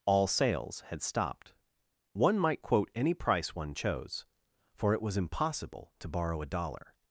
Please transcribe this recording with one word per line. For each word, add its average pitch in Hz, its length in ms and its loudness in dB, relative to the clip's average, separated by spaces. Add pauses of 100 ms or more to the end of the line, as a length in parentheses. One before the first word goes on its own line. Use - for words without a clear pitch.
All 98 200 6
sales 98 600 0
had 78 160 -8
stopped; - 500 -4 (600)
one 196 260 4
might 160 240 0
quote 107 320 4
any 143 180 2
price 95 400 0
one 76 220 -6
chose, - 500 -4 (480)
for 104 220 2
it - 60 -4
was 104 140 -4
impossible 92 840 -4
to - 80 -10
borrow 82 340 -2
a 73 60 -6
dollar. 85 480 -6 (140)